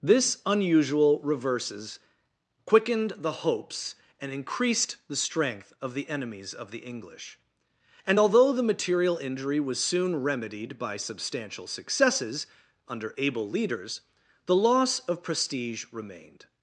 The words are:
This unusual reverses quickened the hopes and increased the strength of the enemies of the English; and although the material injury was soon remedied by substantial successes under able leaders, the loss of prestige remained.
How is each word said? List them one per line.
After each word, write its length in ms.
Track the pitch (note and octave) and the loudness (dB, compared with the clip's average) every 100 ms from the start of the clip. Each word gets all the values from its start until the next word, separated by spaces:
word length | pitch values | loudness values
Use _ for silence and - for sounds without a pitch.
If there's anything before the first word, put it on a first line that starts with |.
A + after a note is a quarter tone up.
This 380 | C#3 B3+ B3+ - | 6 4 4 -2
unusual 720 | G3 G#3 F#3 D#3+ C3+ D3 D3 D3 | 0 0 4 4 4 4 4 4
reverses 760 | D3 C#3+ C3 B2 - G2+ G#2+ - _ _ _ _ _ _ | 0 -2 -2 -2 -4 -10 -14 -16 _ _ _ _ _ _
quickened 480 | - A3 A3 A3+ A3 - | 4 4 4 -2 -2 -4
the 140 | D#3 | -6
hopes 640 | - E3 A2+ - - - - _ _ | -2 -2 -2 -4 -12 -12 -14 _ _
and 120 | C#3 | -8
increased 680 | C3+ C3+ - B3 A3+ - - _ | -8 -8 -2 0 0 -2 -6 _
the 80 | |
strength 580 | C#3 - D#3+ C#3 G#2 - _ | -6 -2 0 -2 -4 -16 _
of 120 | C3+ | -6
the 160 | B2+ C#3 | -6 -6
enemies 440 | D3 B2 G2+ G2 | -6 -6 -8 -12
of 180 | - G#2+ | -12 -12
the 80 | A2+ | -12
English; 600 | B2+ A#2+ F#2+ F#2+ - - _ _ _ _ _ - - | -12 -12 -14 -16 -18 -18 _ _ _ _ _ -8 2
and 120 | G3+ | 6
although 360 | G#3+ A3 C4+ | 8 8 8
the 100 | B3+ | 6
material 540 | A3+ G3 - F3+ F3+ E3+ | 2 0 0 2 2 2
injury 420 | C#3 C3 C#3 D3 | -2 -4 -2 0
was 220 | C#3 A#2+ | 0 -2
soon 420 | - F3+ F#3 D#3+ | 0 0 0 0
remedied 560 | C3+ C3 A2 G#2 A#2 C3 | 0 -2 -4 -8 -10 -8
by 180 | A#2 G#2 | -6 -6
substantial 680 | - G#2 - C3 G#2 - F2+ | -8 -8 -6 -6 -8 -12 -12
successes 800 | - - - C4 - A2+ C#3+ - _ _ _ - | -12 -6 2 2 2 -4 -8 -10 _ _ _ -10
under 280 | A#2+ G#2+ - | -8 -6 -2
able 300 | C#3 A#2 G#2 | -2 -2 -4
leaders, 540 | F3 G#3+ A2 G2 - _ _ _ _ - | -2 -2 -4 -8 -14 _ _ _ _ 0
the 100 | F3+ | 2
loss 440 | A3+ B3+ C4 - | 4 4 2 -2
of 220 | - E3 | -4 -6
prestige 600 | - D#3 - C3+ A#2+ A2+ - | -4 -4 -4 -4 -6 -8 -10
remained. 540 | A#2 G#2 F2 D#2 - - _ | -12 -12 -14 -20 -20 -20 _